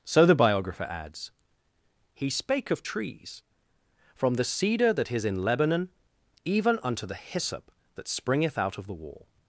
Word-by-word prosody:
So 160 +2 +7
the 180 0 +8
biographer 100 - +2
adds: 80 -2 -9 0.8
"He 135 - -4
spake 265 - -1
of - - -1
trees, - - -8 0.7
from 130 -1 +1
the 125 +1 +1
cedar 225 - +2
that - - -2
is 115 -2 -2
in 95 -3 -2
Lebanon 155 - +1 0.5
even 215 +5 +2
unto 120 -3 -3
the - - -8
hyssop - - -6 0.2
that - - -13
springeth 145 +3 0
out 95 +2 -2
of 100 - -10
the 100 - -9
wall." 80 -3 -16
125 Hz, 160 wpm, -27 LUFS, -, 0.8 s, the